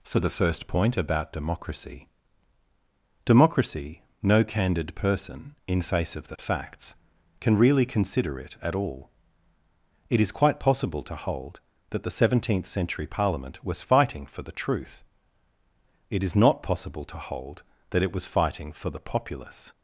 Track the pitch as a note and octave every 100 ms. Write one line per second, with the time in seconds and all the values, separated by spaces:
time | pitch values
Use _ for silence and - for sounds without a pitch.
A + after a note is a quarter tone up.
0 | - A2 E2 - F2+ E2 - F2 A2 B2+
1 | D#2 D#2 D2+ D#2 D2+ E2 - - - C#2
2 | - _ _ _ _ _ _ _ _ _
3 | _ _ - A#2 D#3+ D3+ - D2+ D2 D#2+
4 | _ _ G2 G#2+ A2 A2 F#2 E2+ D#2+ -
5 | G2+ F#2+ - C2 D2+ - - F#2 - F2+
6 | E2 D#2+ - - - F2 D2+ - - -
7 | _ _ _ _ A2 G#2 B2 C#3+ A#2+ G#2+
8 | F#2+ - F#2 C2+ - - E2+ F#2 F#2+ C2
9 | - _ _ _ _ _ _ _ _ _
10 | _ A#2 G#2+ - D3+ - C3+ C3 G2 D#2
11 | - C#2+ - C#2+ C2+ - _ _ _ G2+
12 | F2+ - A2+ B2 - G2 F2 - F2 -
13 | D2+ - G2+ D#2 C2 - E2 F2 - C3
14 | C#3+ C#2+ C#2 - - - - A2 - -
15 | - _ _ _ _ _ _ _ _ _
16 | _ G2 F#2+ G#2 A#2+ - - F2+ - D2+
17 | C#2+ E2 - C2 C2 D2 _ _ _ F#2
18 | F2+ F2+ - - D#2+ - D2+ - E2+ C#2
19 | - A2+ - C#2 A#1 - - _